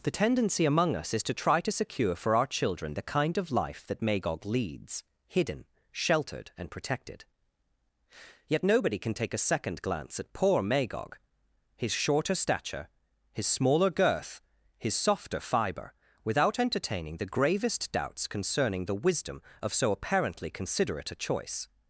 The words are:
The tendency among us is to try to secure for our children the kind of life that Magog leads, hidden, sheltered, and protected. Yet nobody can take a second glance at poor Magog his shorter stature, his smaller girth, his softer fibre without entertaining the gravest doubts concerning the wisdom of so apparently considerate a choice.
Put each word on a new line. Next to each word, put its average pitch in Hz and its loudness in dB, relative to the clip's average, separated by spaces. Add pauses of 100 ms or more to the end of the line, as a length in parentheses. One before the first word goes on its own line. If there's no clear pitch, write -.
The 151 0
tendency 220 2
among 151 4
us 80 -4
is 110 0
to 131 -2
try 160 4
to 202 -2
secure 104 0
for 110 2
our 123 4
children 85 -2
the - -6
kind 151 2
of 175 -4
life 82 -2
that - -4
Magog 98 0
leads, 87 -4 (240)
hidden, 123 0 (260)
sheltered, - 0
and 87 -8
protected. - -8 (1200)
Yet 156 0
nobody 190 4
can 110 -2
take 110 -2
a - -2
second 101 -2
glance 82 -4
at - -10
poor 185 4
Magog 107 -2 (600)
his 117 -2
shorter 151 2
stature, - -2 (460)
his 107 -4
smaller 156 4
girth, 135 0 (380)
his - -2
softer - 0
fibre 95 -2 (300)
without 143 2
entertaining 95 0
the 101 -2
gravest 180 0
doubts - -4
concerning 98 0
the 98 -2
wisdom 117 -2 (200)
of 107 -4
so 113 2
apparently 98 0
considerate 92 -4
a - -10
choice. - -4 (220)